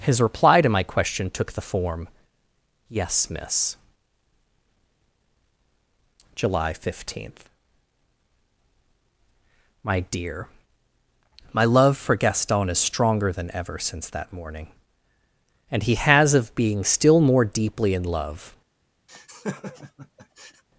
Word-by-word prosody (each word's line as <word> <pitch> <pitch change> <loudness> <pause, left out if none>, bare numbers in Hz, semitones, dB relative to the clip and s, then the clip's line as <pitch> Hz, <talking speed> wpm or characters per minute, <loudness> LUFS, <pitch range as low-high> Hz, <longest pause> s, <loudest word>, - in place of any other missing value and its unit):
His 135 -5 +1
reply 115 +8 +6
to 130 - +2
my 100 -4 +2
question 95 +1 -3
took 90 - -6
the - - -8
form, 90 -3 -6 0.8
"Yes, - - -1
Miss." - - -2 2.6
July 80 -4 -2
fifteenth. - - -11 2.4
My 95 -1 -1
dear, 90 -1 -8 1.1
my 110 +1 +3
love 130 +4 +5
for 125 -1 0
Gaston 105 -2 0
is 90 0 0
stronger 110 -5 +1
than 85 -1 -9
ever 90 -1 -9
since - - -6
that - - -11
morning, 80 -3 -14 1.0
and - - -3
he 120 - +1
has 145 +4 +6
of 125 -6 +1
being 105 -5 -1
still 155 - +6
more 130 -4 +4
deeply 110 -1 -2
in 90 -1 -3
love. 80 -3 -8
105 Hz, 100 wpm, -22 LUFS, 90-120 Hz, 2.6 s, reply